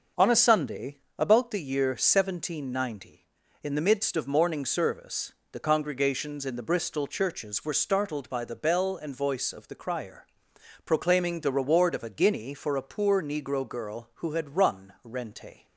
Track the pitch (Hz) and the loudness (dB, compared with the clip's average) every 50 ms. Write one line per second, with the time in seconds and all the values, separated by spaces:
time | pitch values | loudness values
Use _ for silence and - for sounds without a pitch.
0 | _ _ _ - 185 226 240 - - 240 226 190 147 110 104 98 110 139 143 _ | _ _ _ 4 4 6 6 4 6 6 6 4 4 -2 -4 -6 -6 -8 -10 _
1 | _ _ _ - 156 156 214 240 247 254 - 196 151 131 135 139 135 131 123 - | _ _ _ -4 4 6 6 6 6 0 -6 -6 -4 -2 0 2 2 2 0 0
2 | - - - 196 185 190 180 170 - - 170 156 139 131 123 131 131 120 113 101 | 0 2 4 4 2 2 -4 -6 -6 -6 -6 -6 -4 -4 -2 -2 -2 -4 -6 -10
3 | - - 76 _ _ _ _ _ _ _ _ _ - 147 139 147 160 190 220 202 | -14 -18 -20 _ _ _ _ _ _ _ _ _ -4 -2 -2 2 4 4 2 2
4 | - - - 170 123 131 139 151 170 175 165 147 139 - - 175 170 143 107 85 | 2 -2 -2 -2 -2 2 2 2 2 2 0 -4 -4 -2 0 0 0 0 0 -4
5 | 80 - - - - - _ _ _ _ - 120 - 160 151 156 143 151 139 127 | -10 -10 -8 -8 -8 -10 _ _ _ _ -12 -6 0 2 2 2 2 -4 -2 0
6 | 139 139 135 - - 151 147 147 135 135 120 120 113 131 170 170 - - - 151 | 0 0 2 -2 -6 -6 -8 -6 -6 -6 -6 -6 -2 0 0 0 0 -4 -4 -4
7 | 143 135 - - 196 180 - - - 107 101 - - 156 135 - - - 196 196 | -4 -4 -2 -2 -2 -2 -2 -6 -10 -8 -8 -6 -4 -2 -2 -2 0 0 0 0
8 | 208 - 160 147 131 - 131 120 120 110 117 - - 156 175 180 190 190 190 165 | 0 -2 -4 -8 -6 -4 -6 -6 -4 -6 -8 -2 0 0 2 2 0 -2 -4 -6
9 | 156 147 131 123 139 139 135 123 - - - - 107 _ 131 - - - 175 160 | -8 -10 -4 -2 0 0 0 -2 -4 -6 -8 -10 -12 _ -14 -8 -6 -4 -4 -4
10 | 113 92 92 - - _ _ _ _ _ _ - - - - - _ - 165 151 | -6 -8 -14 -18 -20 _ _ _ _ _ _ -20 -20 -20 -20 -20 _ 0 0 2
11 | - 175 180 185 180 175 170 165 147 143 127 139 131 131 156 175 180 175 135 120 | 4 4 4 4 2 0 -4 0 -2 0 0 2 2 4 4 4 4 4 2 -2
12 | - 113 101 - 170 208 196 113 110 131 143 - - 151 143 139 135 _ - - | -6 -8 0 2 4 4 4 2 -4 -8 -10 -4 -2 -2 -2 -2 -2 _ -4 0
13 | 208 202 196 196 165 143 147 151 135 135 139 135 135 117 - 123 110 104 107 117 | 2 2 2 2 2 -2 -4 -4 -2 -2 -2 -2 -2 -4 -6 -6 -6 -6 -8 -8
14 | 117 _ _ _ - 160 147 165 156 143 139 180 196 147 98 95 98 95 - _ | -10 _ _ _ -4 -2 -2 -2 -4 -2 2 4 4 4 4 -2 -16 -20 -20 _
15 | _ 120 113 127 120 110 101 - - 92 - - _ _ _ | _ -8 -6 -6 -6 -6 -10 -12 -14 -14 -16 -18 _ _ _